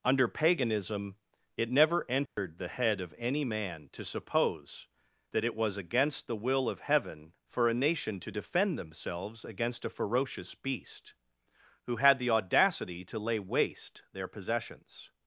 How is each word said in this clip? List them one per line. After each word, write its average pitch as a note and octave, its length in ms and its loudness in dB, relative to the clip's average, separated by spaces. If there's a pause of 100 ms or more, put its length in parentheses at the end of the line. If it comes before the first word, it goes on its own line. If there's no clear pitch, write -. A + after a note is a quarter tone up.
Under C3 240 4
paganism, G#2+ 880 0 (420)
it A#2 120 0
never D#3 400 4
entered G#2 480 -2
the F2+ 120 -4
head A2 300 0
of F2 200 -6
any C3+ 260 -2
man F#2+ 480 -4
to G#2 140 -10
suppose, G#2 840 -4 (440)
that G#2+ 120 0
it A#2 120 -2
was A2 200 0
against A#2+ 500 -2
the A2+ 120 -2
will B2+ 320 2
of F#2+ 100 -4
heaven F2 560 -2 (100)
for A#2+ 220 2
a A#2 60 4
nation B2 480 0
to G#2+ 100 -8
defend D#3 480 0
themselves F#2 680 -6
against A#2 420 -4
a A2 40 0
ferocious A2+ 640 -2
beast, - 600 -8 (720)
who A#2+ 100 -2
had C3+ 240 6
the B2 100 0
audacity A2 760 2
to A#2 120 -6
lay A2 220 0
waste G#2+ 640 -2 (100)
their F#2+ 140 -4
possessions. - 840 -6 (160)